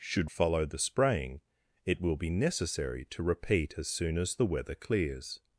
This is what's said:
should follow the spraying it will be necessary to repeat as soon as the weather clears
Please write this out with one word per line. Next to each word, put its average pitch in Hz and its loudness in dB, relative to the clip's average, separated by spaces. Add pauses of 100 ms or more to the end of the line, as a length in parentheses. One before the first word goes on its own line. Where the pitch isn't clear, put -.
should 85 0
follow 82 2
the 71 -8
spraying 82 0 (460)
it 90 0
will 82 2
be 80 -2
necessary 80 -2
to - -8
repeat 85 2
as 76 -6
soon 82 -2
as 90 -2
the 127 4
weather 71 -2
clears 73 -2 (200)